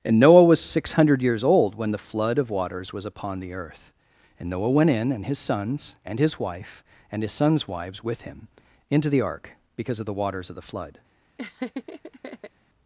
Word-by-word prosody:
And 110 0 +3
Noah 170 +7 +11
was 165 -2 +6
six 160 - 0
hundred 150 -4 +4
years 120 -4 0
old 100 - +4
when 110 -1 -4
the 105 - -3
flood 110 +3 -4
of 140 -5 0
waters 90 -2 -6
was - - -10
upon 95 -2 -9
the 90 -1 -12
earth. 90 -4 -14 0.5
"And 85 - -9
Noah 95 +7 -3
went 155 +4 +4
in, 125 -1 0
and 105 -7 -7
his 140 - -3
sons, 120 +8 -4
and - - -9
his 155 +2 0
wife, - - -10 0.3
and 105 +1 -6
his 110 -1 -4
sons' 150 +6 +1
wives 90 +5 -10
with 115 0 -6
him, - - -17 0.4
into 150 +1 +1
the 135 -2 +3
ark, 115 - -8 0.2
because 125 -4 -6
of 110 - -9
the 100 -1 -7
waters 95 -3 -5
of - - -15
the - - -17
flood. - - -12
110 Hz, 195 wpm, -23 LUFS, 100-140 Hz, 0.5 s, Noah